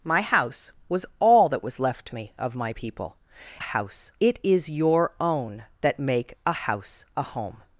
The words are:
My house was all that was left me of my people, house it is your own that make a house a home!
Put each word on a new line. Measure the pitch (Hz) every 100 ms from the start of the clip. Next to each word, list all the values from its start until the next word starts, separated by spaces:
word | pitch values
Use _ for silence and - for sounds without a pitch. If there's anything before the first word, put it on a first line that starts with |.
My | 165 165
house | 214 202 123 - - - -
was | 180 - _
all | 214 233 170
that | 170
was | 113 -
left | 131 120 -
me | 117 107 -
of | 123
my | 120 113
people, | 113 113 - 95 - _ - - -
house | - 110 101 - - _
it | 233 233
is | 190 185 156
your | 151 160 165 170 -
own | 170 156 113 104 - _
that | 147 -
make | 139 123 - -
a | -
house | 160 - 104 - - - -
a |
home! | - 123 101 110 -